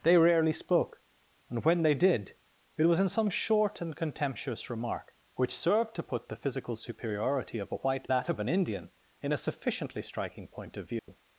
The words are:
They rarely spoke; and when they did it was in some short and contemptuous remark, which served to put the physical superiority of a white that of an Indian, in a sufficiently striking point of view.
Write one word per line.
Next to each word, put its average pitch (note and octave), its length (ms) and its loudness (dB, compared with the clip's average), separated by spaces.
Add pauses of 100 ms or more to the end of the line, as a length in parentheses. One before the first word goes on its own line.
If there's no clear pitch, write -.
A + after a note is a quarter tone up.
They F3 140 6
rarely E3 360 6
spoke; - 480 0 (480)
and A#2+ 140 -4
when E3+ 200 4
they D#3 100 4
did C3+ 420 2 (420)
it D#3 80 4
was E3+ 140 4
in F#3+ 100 2
some G#3+ 200 0
short G#3+ 520 0
and E3 140 -6
contemptuous C#3 760 -4
remark, A2+ 460 -6 (200)
which B2+ 200 0
served G#3+ 400 2
to E3 80 -4
put - 260 -6
the B2+ 60 -6
physical B2 400 -4
superiority A2+ 840 -4
of G2+ 120 -6
a - 60 -4
white C3+ 340 -4
that B2+ 200 0
of A2+ 100 -2
an G#2 80 -2
Indian, A#2+ 420 -2 (320)
in C#3+ 100 -2
a C#3+ 60 0
sufficiently - 640 -4
striking G2 460 -8
point - 280 -12
of F#2 120 -8
view. A2 280 -6 (220)